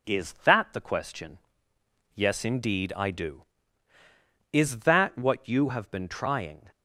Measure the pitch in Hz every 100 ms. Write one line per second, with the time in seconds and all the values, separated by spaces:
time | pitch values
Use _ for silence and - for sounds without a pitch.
0 | - 98 82 - - 208 - - - 85
1 | - - 80 - _ _ _ _ _ _
2 | _ - 101 98 113 127 113 95 92 92
3 | 98 90 82 69 _ _ _ _ _ _
4 | - _ _ _ _ 147 151 117 165 170
5 | 190 - 127 - - 123 143 123 98 98
6 | 92 - 127 139 82 76 101 _